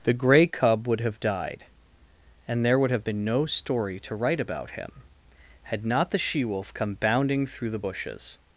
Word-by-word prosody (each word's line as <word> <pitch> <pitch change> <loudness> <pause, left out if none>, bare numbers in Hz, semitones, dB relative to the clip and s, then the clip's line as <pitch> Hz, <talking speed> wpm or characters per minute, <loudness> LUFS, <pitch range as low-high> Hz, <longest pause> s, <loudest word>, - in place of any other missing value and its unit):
The 120 - +3
grey 135 +7 +7
cub 115 -8 +2
would 115 -1 +1
have 110 -2 -3
died, 105 -4 -3 0.8
and 120 0 -1
there 125 +2 +5
would 135 -1 +3
have 125 -4 -1
been 105 -2 -3
no 120 +7 +1
story 115 -11 -2
to 110 - -8
write 135 +9 0
about 130 - -5
him, - - -10 0.7
had 110 0 -5
not 130 +10 +1
the 200 - +1
she 155 -6 +1
wolf 100 -4 -5
come 105 -2 -4
bounding 135 +7 +2
through 130 -3 -7
the 110 -2 -6
bushes. 95 -2 -6
120 Hz, 190 wpm, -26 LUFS, 110-135 Hz, 0.8 s, grey